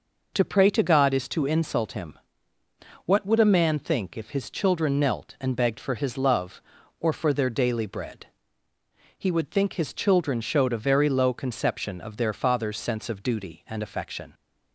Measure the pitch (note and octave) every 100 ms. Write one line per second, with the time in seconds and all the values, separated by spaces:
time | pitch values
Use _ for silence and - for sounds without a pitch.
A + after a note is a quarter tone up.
0 | _ _ _ - F3+ G3+ G3 G#3 F3 D#3
1 | C#3 C3+ - - C#3 D#3+ D#3+ B2+ A2 A2
2 | E2 - _ _ _ _ _ _ - -
3 | - G3 F#3+ A3 G#3+ F#3 E3 D3+ - C#3
4 | F#2 - - C#3 - - G3 E3 D#3 C#3
5 | C#3+ E2 - - C3 B2+ A#2+ A2+ - B2
6 | C#3 B2+ C3+ A2+ F#2 - _ - _ _
7 | E3 - D#3 C#3 C3 A#2 B2 A#2+ G#2 G2
8 | D#2 - - _ _ _ _ _ _ _
9 | _ _ F#3+ E3 D#3 G3 G3 - D#3 -
10 | - F#3 E3 A#2 - D3+ C3 A2+ B2 C3+
11 | D3 C3 B2+ B2 C3 - B2+ - - F2+
12 | A2 A2 A2+ G#2+ C3 B2 G#2+ G#2+ - A2
13 | - G2+ B2+ A2+ F#2 D#2+ - A2 G#2 G2+
14 | F2 - D2+ _ _ _ _